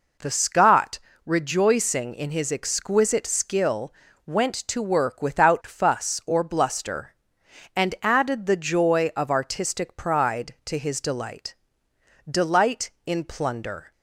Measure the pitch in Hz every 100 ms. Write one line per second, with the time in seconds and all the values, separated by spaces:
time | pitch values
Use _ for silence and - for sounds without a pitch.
0 | _ _ 147 - - 170 208 185 - -
1 | _ _ - 165 143 170 202 240 - 139
2 | 120 - 147 160 143 147 - - - 202
3 | 220 - - - - 196 170 107 131 _
4 | _ _ - 175 254 - - 240 202 180
5 | 131 - 143 139 160 170 - - 180 123
6 | - - - 165 165 160 131 - - 80
7 | - _ _ _ _ - - - 185 185
8 | 214 247 269 262 190 190 151 170 170 165
9 | 165 - 143 135 131 - 185 - 175 -
10 | 170 156 127 117 120 - - 151 147 135
11 | 151 127 113 - - _ _ _ _ _
12 | _ _ - 165 165 175 220 247 - _
13 | - 170 156 - 143 120 113 90 - _